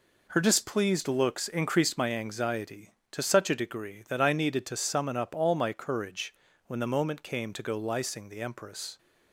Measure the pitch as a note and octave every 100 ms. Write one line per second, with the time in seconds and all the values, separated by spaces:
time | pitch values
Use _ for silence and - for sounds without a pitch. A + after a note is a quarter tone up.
0 | _ _ _ E3+ G3 - - G#3 G3+ F3+
1 | - C3 C3 - - E3+ D#3 F3 D#3 -
2 | A#2+ A#2 A2 G#2 A#2 A#2 G#2 G#2 G#2+ _
3 | _ - - G3 F#3 B2+ A#2 A2+ G#2 G2+
4 | A2 B2+ C#3 D3+ D3+ C3 - - - D3
5 | C#3+ B2 A#2+ D#3+ E3 E3 A2+ A2 - B2
6 | G2 F#2 - _ _ _ _ B2 A#2+ C3+
7 | D3+ D3 - B2+ A2+ G#2 A2+ G#2+ A2 A#2
8 | C3 A2+ G2+ G2+ A#2+ A#2 G#2 G2 - -
9 | _ _ _